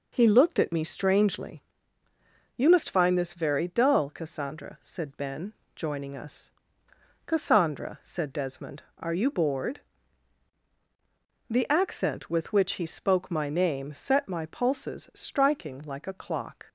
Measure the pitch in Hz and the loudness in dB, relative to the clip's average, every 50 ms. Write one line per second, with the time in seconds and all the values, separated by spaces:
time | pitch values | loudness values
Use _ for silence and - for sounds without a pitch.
0 | _ _ _ - 240 220 202 233 311 349 _ - 180 - 170 165 156 - - - | _ _ _ 4 6 8 8 8 6 6 _ 0 2 2 0 -2 -2 -4 -4 -2
1 | - 190 190 202 214 202 - - 139 - - 147 _ _ _ _ _ _ _ _ | 2 2 4 4 4 2 0 -4 -8 -10 -12 -16 _ _ _ _ _ _ _ _
2 | _ _ _ _ _ _ _ _ _ _ _ - 247 311 359 349 - - - 190 | _ _ _ _ _ _ _ _ _ _ _ 2 6 6 6 6 4 0 2 4
3 | 175 180 180 180 175 - - - 165 151 143 139 170 175 _ 233 247 285 277 190 | 4 4 4 2 0 -2 -4 -2 -2 0 0 0 -2 -2 _ 2 4 4 4 2
4 | 143 143 _ - 165 - - - 143 139 151 156 - - - _ _ - - - | 0 -2 _ -10 -12 -10 -6 -6 -6 -6 -6 -10 -12 -14 -14 _ _ -12 -8 -8
5 | 160 143 - - 143 135 135 139 175 208 - _ _ _ _ - - 156 147 143 | -8 -8 -6 -8 -6 -6 -6 -6 -8 -10 -10 _ _ _ _ -6 -6 -4 -4 -4
6 | 139 139 139 131 - 147 - - - - _ _ _ _ _ _ _ _ _ _ | -6 -8 -10 -10 -12 -12 -14 -16 -18 -20 _ _ _ _ _ _ _ _ _ _
7 | _ _ _ _ _ - 330 311 - - 277 202 170 156 147 - - - - - | _ _ _ _ _ -2 -2 -2 2 4 4 4 4 2 -2 -6 -8 -10 -10 -14
8 | _ - - - 156 139 - 147 135 135 - - - 139 139 131 - _ _ - | _ -8 -4 -4 -4 -2 -2 -4 -4 -4 -6 -8 -12 -12 -12 -14 -18 _ _ -8
9 | - 165 165 180 220 277 - 190 160 147 139 135 131 214 285 - _ _ _ _ | -6 -4 -2 0 0 0 2 2 0 2 0 -2 -4 -4 -6 -8 _ _ _ _
10 | _ _ _ _ _ _ _ _ _ _ _ _ _ _ _ _ _ _ _ _ | _ _ _ _ _ _ _ _ _ _ _ _ _ _ _ _ _ _ _ _
11 | _ _ _ _ _ _ _ _ _ _ 220 247 254 - 285 339 381 - - - | _ _ _ _ _ _ _ _ _ _ 0 0 2 2 2 0 0 0 -2 -2
12 | 196 156 123 156 - - 170 165 160 - - 202 185 - - - 170 165 - - | -2 -2 -2 -4 -6 -2 -2 -2 -2 2 2 2 2 2 -2 -6 -6 -6 -8 -4
13 | _ 196 190 180 - - 175 156 151 143 147 170 185 170 143 135 135 151 147 - | _ 2 2 2 0 -2 -2 -2 -2 0 0 0 0 0 0 -2 -6 -8 -10 -12
14 | - - 269 277 - - 185 165 160 156 - - 247 247 277 - - - 131 - | -2 0 0 0 0 -2 -6 -6 -6 -8 -4 -2 0 0 0 -2 -4 -8 -8 -10
15 | - - _ - - - - - 269 277 302 - - 151 131 135 143 151 139 147 | -12 -14 _ -12 -12 -6 0 2 2 2 2 -2 -6 -10 -10 -10 -8 -8 -8 -8
16 | - 196 190 _ - - 170 135 113 117 - _ - - | -8 -10 -10 _ -6 -4 -4 -4 -4 -6 -12 _ -20 -20